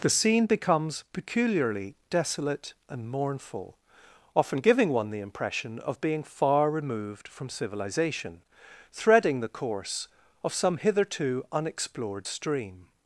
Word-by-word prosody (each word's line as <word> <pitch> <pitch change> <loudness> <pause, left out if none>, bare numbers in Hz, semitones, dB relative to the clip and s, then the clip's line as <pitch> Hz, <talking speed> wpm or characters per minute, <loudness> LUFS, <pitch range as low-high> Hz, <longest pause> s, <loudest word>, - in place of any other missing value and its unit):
The - - +3
scene 225 0 +6
becomes 160 - +2
peculiarly 180 - 0 0.2
desolate 155 -4 -1 0.2
and 120 -6 -9
mournful, 135 +2 -5 0.6
often 140 - +2
giving 235 - +6
one 110 -6 0
the 105 - -6
impression 105 +3 -5
of 135 +2 -6
being 155 -2 -1
far 145 +1 +3
removed 110 -9 -5
from 135 -4 -11
civilization, 105 - -3 0.5
threading 220 - +6
the 115 -1 -7
course 100 -5 -4 0.4
of - - -2
some 180 -2 +2
hitherto 180 -10 +1
unexplored 125 - -4
stream. 100 - -5
140 Hz, 120 wpm, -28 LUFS, 110-165 Hz, 0.6 s, scene